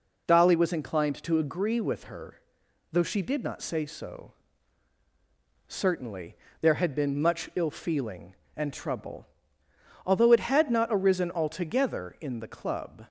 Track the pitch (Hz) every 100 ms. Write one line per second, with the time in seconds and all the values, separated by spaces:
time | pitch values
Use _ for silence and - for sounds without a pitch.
0 | _ _ - 170 180 170 165 170 139 156
1 | 151 139 - 160 151 165 208 233 180 107
2 | - 95 82 - _ _ _ _ _ 170
3 | 170 208 180 277 165 107 - 160 147 -
4 | 98 - - _ _ _ _ _ _ _
5 | _ _ _ _ _ _ _ - 190 175
6 | 120 95 85 - - _ 160 151 175 139
7 | 143 143 165 170 - - 160 - - 151
8 | 117 90 90 - _ - 147 - 165 117
9 | - - - _ _ _ _ _ _ -
10 | - 185 233 233 180 269 302 233 226 202
11 | 190 180 175 165 156 - 165 233 - 117
12 | 90 - 147 120 113 - 190 98 - -
13 | 113